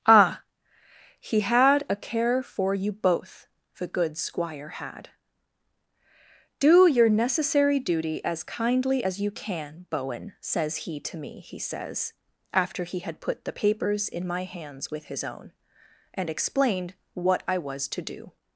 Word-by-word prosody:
Ah, 210 Hz, -5 st, +9 dB, 0.8 s
he 215 Hz, -2 st, 0 dB
had 260 Hz, +7 st, +6 dB
a -, -, +2 dB
care 235 Hz, +4 st, 0 dB
for 195 Hz, -6 st, -2 dB
you 195 Hz, +1 st, -1 dB
both, 185 Hz, -3 st, -1 dB, 0.3 s
the 180 Hz, -, -4 dB
good 165 Hz, -3 st, -2 dB
squire 155 Hz, -3 st, -4 dB
had. -, -, -10 dB, 1.5 s
'Do 345 Hz, +6 st, +9 dB
your 240 Hz, -8 st, +6 dB
necessary 285 Hz, +5 st, +3 dB
duty 160 Hz, -9 st, -2 dB
as 170 Hz, -1 st, -2 dB
kindly 255 Hz, +2 st, 0 dB
as 190 Hz, -2 st, -2 dB
you 205 Hz, 0 st, -1 dB
can, 175 Hz, -5 st, -7 dB
Bowen,' 160 Hz, +7 st, -5 dB
says 155 Hz, -2 st, -2 dB
he 155 Hz, -4 st, -5 dB
to 165 Hz, -, -6 dB
me, 150 Hz, -, -10 dB
he -, -, -13 dB
says, -, -, -4 dB, 0.4 s
after 180 Hz, -1 st, +1 dB
he 175 Hz, +1 st, -6 dB
had 195 Hz, -, -8 dB
put -, -, -4 dB
the -, -, -5 dB
papers 205 Hz, -1 st, 0 dB
in 175 Hz, +1 st, -5 dB
my 180 Hz, +1 st, -2 dB
hands 155 Hz, -8 st, -9 dB
with 155 Hz, 0 st, -7 dB
his -, -, -5 dB
own, -, -, -9 dB, 0.6 s
and 185 Hz, -3 st, -4 dB
explained 185 Hz, -, 0 dB, 0.2 s
what 180 Hz, +1 st, +1 dB
I 185 Hz, -, +1 dB
was 140 Hz, -4 st, -4 dB
to -, -, -5 dB
do. -, -, -10 dB
190 Hz, 150 wpm, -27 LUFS, 170-235 Hz, 1.5 s, Ah